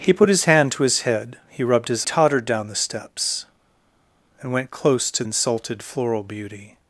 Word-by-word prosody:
He 185 - +4
put 210 +3 +5
his 195 -3 +4
hand 155 -5 +6
to 140 - -2
his 130 -1 +3
head, 120 0 -3
he 130 - -7
rubbed 120 -1 +1
his 115 -3 -2
tottered 145 -6 +2
down 110 -4 -3
the 105 - -12
steps, - - -3 1.0
and 125 - -8
went 130 +1 -3
close 135 -6 +1
to 125 - -1
insulted 115 -1 -2
floral 115 -5 -4
beauty. 105 0 -14
120 Hz, 185 wpm, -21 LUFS, 110-135 Hz, 1.0 s, hand